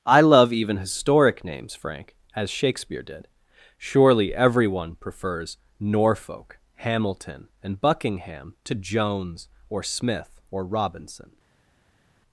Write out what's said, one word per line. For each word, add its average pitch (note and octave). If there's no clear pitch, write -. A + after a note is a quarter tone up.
"I C3+
love C3+
even A2
historic B2+
names, D2+
Frank, -
as G#2
Shakespeare -
did. -
Surely B2+
everyone G2+
prefers F2
Norfolk, G#2+
Hamilton G#2+
and G2
Buckingham F#2+
to -
Jones G2
or G2
Smith -
or F#2+
Robinson." F#2